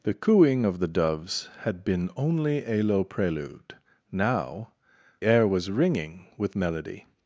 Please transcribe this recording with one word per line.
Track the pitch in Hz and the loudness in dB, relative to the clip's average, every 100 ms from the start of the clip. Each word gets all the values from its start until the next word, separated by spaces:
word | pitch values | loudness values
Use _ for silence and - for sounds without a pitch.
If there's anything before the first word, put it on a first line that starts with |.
The | - | -4
cooing | 101 - 214 151 131 | -2 4 6 6 6
of | 107 90 | 0 0
the | 87 | -2
doves | 87 80 80 87 - - - | 2 2 0 -6 -10 -10 -8
had | 117 90 | -6 -4
been | 98 90 90 - | -2 -2 -2 -2
only | 147 165 151 147 123 | -2 0 -2 -4 -2
a | 107 | -2
low | 107 98 | 0 0
prelude; | 92 - 92 78 69 - - - _ _ _ | -2 -2 -2 -2 -8 -12 -20 -20 _ _ _
now | 95 107 120 65 82 117 _ _ _ _ _ | -2 0 -2 -4 -10 -14 _ _ _ _ _
air | 107 117 107 | 4 4 4
was | 95 90 | 0 -2
ringing | 104 180 160 78 90 - - | 0 0 0 -6 -12 -20 -6
with | 104 101 | -4 0
melody. | 87 82 76 95 _ _ | -2 -2 -8 -14 _ _